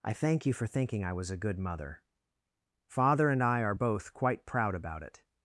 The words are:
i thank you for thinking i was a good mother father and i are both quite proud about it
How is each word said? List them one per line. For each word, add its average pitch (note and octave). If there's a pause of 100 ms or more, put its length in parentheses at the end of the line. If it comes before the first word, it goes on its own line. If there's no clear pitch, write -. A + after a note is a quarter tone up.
i G#2+
thank D#3
you C3+
for A#2
thinking A2+
i F2+
was F2+
a F#2+
good F#2+
mother E2 (840)
father C#3+
and C3
i A#2+
are G2+
both G#2+
quite -
proud G#2+
about E2
it - (200)